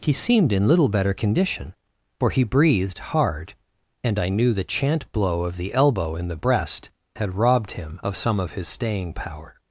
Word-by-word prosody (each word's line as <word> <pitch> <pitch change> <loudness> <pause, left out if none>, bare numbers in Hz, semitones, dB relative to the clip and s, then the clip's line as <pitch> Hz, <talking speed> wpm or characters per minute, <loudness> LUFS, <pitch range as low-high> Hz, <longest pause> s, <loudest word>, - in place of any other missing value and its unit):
He 150 - +1
seemed 210 - +6
in 100 +1 +2
little 165 -2 +5
better 100 -1 0
condition, 110 - -1 0.4
for - - +1
he 130 - +2
breathed 110 - +2
hard, 80 +2 -2 0.5
and 110 -4 -1
I 90 -3 -1
knew 115 +6 +2
the 100 -4 -2
chant 145 - -1
blow 90 -5 -1
of 90 0 -5
the 90 +3 -6
elbow 115 - +2
in 85 +1 -6
the 85 -3 -8
breast - - 0 0.3
had 100 -4 -4
robbed 120 -2 +2
him 80 0 -10
of 100 -1 -4
some 110 -4 +2
of 90 -3 -5
his 90 -3 -5
staying 100 -8 -2
power. - - -11
105 Hz, 190 wpm, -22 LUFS, 90-125 Hz, 0.5 s, seemed